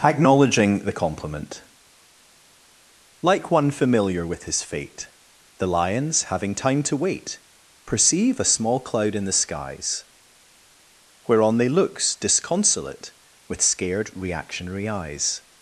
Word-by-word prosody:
Acknowledging 135 - +4
the - - -3
compliment 75 0 -7 1.6
Like 185 +1 +1
one 150 -3 +4
familiar 110 - 0
with 85 - -8
his - - -1
fate; 70 -1 -10 0.5
The 95 - -3
lions, 100 - 0
having 100 +2 -5
time 135 +6 0
to 150 +1 -1
wait, - - -5 0.4
Perceive 235 +10 +3
a - - -2
small 115 +3 +3
cloud 105 -4 -3
in 100 - -4
the 95 - -5
skies. 70 -6 -2 1.2
Whereon 110 -1 +3
they 120 +1 +2
looks, 175 +9 +1
disconsolate. 205 +5 +1 0.4
With - - -9
scared, 95 +3 +1
reactionary 90 +2 -7
eyes. 80 -9 -3
110 Hz, 115 wpm, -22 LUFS, 95-145 Hz, 1.6 s, Acknowledging